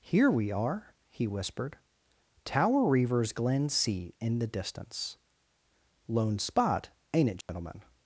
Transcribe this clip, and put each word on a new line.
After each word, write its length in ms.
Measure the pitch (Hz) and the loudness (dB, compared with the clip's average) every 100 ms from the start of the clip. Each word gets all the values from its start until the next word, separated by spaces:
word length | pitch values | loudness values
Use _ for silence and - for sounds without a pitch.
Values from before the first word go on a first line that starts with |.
"Here 280 | - 180 277 | 0 2 4
we 200 | 131 104 | 2 0
are!" 440 | 101 117 202 - _ _ | -2 -2 -4 -10 _ _
he 180 | - 113 | -4 -2
whispered. 500 | 98 92 - 131 - _ _ _ _ _ _ | -2 -6 -6 -8 -10 _ _ _ _ _ _
"Tower 460 | - 135 196 277 214 | -4 0 2 4 4
Reaver's 440 | 131 123 123 110 | 4 4 2 0
Glen 360 | - 120 135 143 | 0 0 0 2
sea 460 | - - 95 87 _ | 0 0 -2 -6 _
in 200 | 117 117 | -2 -2
the 80 | 113 | -2
distance. 720 | 98 - - - - - - _ _ _ _ _ _ _ _ - | -4 -6 -10 -12 -10 -12 -12 _ _ _ _ _ _ _ _ -2
Lone 320 | 113 110 104 | 0 0 -2
spot, 500 | - - 226 95 - _ _ | 0 2 2 0 -4 _ _
ain't 160 | 165 131 | 2 2
it, 80 | 90 | 0
gentlemen?" 460 | - 85 85 101 - _ | -10 -10 -10 -14 -20 _